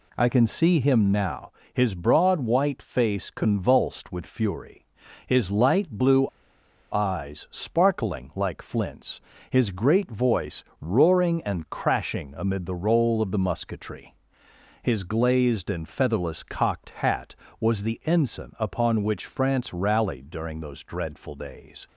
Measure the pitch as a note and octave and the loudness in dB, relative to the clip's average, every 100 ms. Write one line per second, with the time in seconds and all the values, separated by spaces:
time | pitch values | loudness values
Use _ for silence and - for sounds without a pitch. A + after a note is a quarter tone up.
0 | _ - B2 B2+ A2+ - E3+ E3+ B2+ B2 | _ 0 2 4 4 4 4 4 4 4
1 | G2 G2+ F#2+ C2 - _ _ - B2 F2+ | 4 2 0 -4 -12 _ _ 0 0 0
2 | G2 C#3+ F#3 F#3 A#2 B2 D3 C3+ - - | 2 4 4 2 2 2 0 -4 -4 0
3 | A#2 G2+ - - A2 G2+ F#2+ C3 D#2 - | 0 0 -6 -2 0 2 4 2 2 -6
4 | - F2+ F2 - G#2+ D#2 - - _ _ | -8 -8 -8 -4 -2 -2 -10 -20 _ _
5 | - - - B2+ F2+ G2+ B2 F3 E3+ G2+ | -20 -20 0 0 2 2 4 2 -2 0
6 | B2+ C3+ C3 _ _ _ _ _ _ G#2 | 2 2 0 _ _ _ _ _ _ -2
7 | G2+ F2+ C#2+ D2+ - - - - F#3+ - | -2 -4 -6 -12 -14 -14 -4 2 2 2
8 | G#2+ C#2+ C2 G2 G2 E2 - A#2 F2 - | -4 -4 -8 -4 -4 -4 -6 -2 -2 -6
9 | - - _ - - B2+ A2 F2+ A#2 F#3+ | -16 -16 _ -20 0 0 0 0 2 2
10 | G3 G#2+ B2+ G2+ D#2 - _ _ D#2 G#2 | 0 -2 0 0 -2 -10 _ _ -2 4
11 | E3 F3+ F3 E3+ - F#2+ - - D3+ B2 | 4 4 2 0 -2 -4 -6 -4 0 0
12 | - G2+ C#2+ D#2+ F#2+ F#2+ F2+ F2+ G2+ A#2 | -2 -6 -8 -4 -2 -2 -4 -4 2 2
13 | A#2 A2+ G2+ G2 F#2 E2+ - E2+ - D2 | 2 0 0 0 0 -2 -6 -12 -12 -14
14 | - _ _ _ _ _ - _ - A2 | -16 _ _ _ _ _ -20 _ -2 -2
15 | F#2 A2 B2 B2+ B2 A2 - F2 D#2+ - | 0 0 2 4 2 0 -2 -6 -6 -2
16 | - G#2+ F2 E2 - - A2+ F2+ - - | 0 0 -2 -6 -12 -2 -2 -2 -10 -4
17 | C3 C#2+ - - - - A2 G#2+ G#2 A2+ | -2 -2 -8 -20 -20 -2 -2 0 -4 -4
18 | - F3 C#3 - A#1+ - G#2+ - A#2 A2 | 0 0 0 -4 -12 -6 -4 0 0 0
19 | G#2 G#2 - - C3 C3+ - F2 G2 A2 | 0 -2 -6 -2 0 0 -2 -2 0 2
20 | G#2 C2+ C#2+ E2 D#2+ D#2+ D2+ C2+ - F2 | 0 -4 -10 -8 -6 -6 -8 -12 -10 -6
21 | E2 D2+ - C#2+ C#2+ C2 E2+ - - | -6 -8 -12 -10 -10 -12 -18 -20 -20